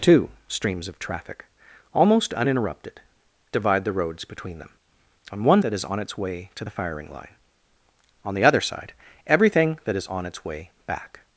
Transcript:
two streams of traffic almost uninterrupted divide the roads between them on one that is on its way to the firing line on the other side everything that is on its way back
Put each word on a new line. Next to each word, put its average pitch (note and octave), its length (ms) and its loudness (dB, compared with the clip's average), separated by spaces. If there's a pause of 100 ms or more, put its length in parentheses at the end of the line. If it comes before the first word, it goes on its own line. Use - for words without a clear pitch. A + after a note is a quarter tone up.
two C#3+ 280 6 (180)
streams F2+ 400 -6
of F#2 100 -14
traffic - 480 -10 (480)
almost G#3+ 400 4
uninterrupted A#2+ 680 -2 (500)
divide G2 340 2
the G2+ 60 0
roads E2+ 340 -4
between - 320 -14
them D2+ 140 -18 (600)
on G#2 120 -6
one F3+ 180 6
that A#2 120 -2
is F#2+ 120 -6
on G2+ 160 -4
its - 160 -10
way F#2 380 -8
to G#2+ 100 -12
the G2+ 80 -8
firing D#2 420 -8
line - 220 -18 (920)
on G2+ 80 -4
the G2 120 2
other C#3 180 6
side - 320 -10 (320)
everything D#3+ 580 2
that G#2 100 -2
is F#2+ 120 -4
on F#2 180 -6
its - 180 -12
way E2 280 -10 (160)
back - 340 -10 (160)